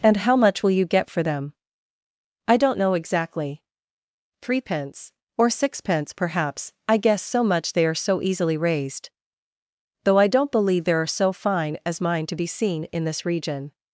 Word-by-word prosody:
"And 215 -1 +7
how 240 +6 +3
much 210 -5 +4
will 195 - +5
you 190 0 +3
get 190 +3 +1
for 170 - -1
them?" 145 -2 -4 0.9
"I 230 +1 +7
don't 265 -4 +2
know 190 -1 +2
exactly 165 -4 -3 0.8
threepence, 185 - -4 0.3
or 235 +1 +5
sixpence 200 - -2
perhaps, 170 -5 -3
I 220 0 +5
guess 215 -2 +2
so 245 -1 0
much 175 -7 +1
they 170 -2 +3
are 160 0 0
so 190 +3 0
easily 180 -4 0
raised; 155 -5 -2 0.9
though 195 0 +5
I 200 - +7
don't 270 +7 +2
believe 190 -7 +2
there 165 -2 +2
are 160 - -2
so 190 +3 +1
fine 170 -6 -2
as 170 0 -4
mine 170 -2 -1
to 175 - -5
be 170 +1 -3
seen 170 -4 -3
in 165 -1 -5
this 155 -1 -4
region. 150 -4 -4
175 Hz, 175 wpm, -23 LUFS, 160-205 Hz, 0.9 s, And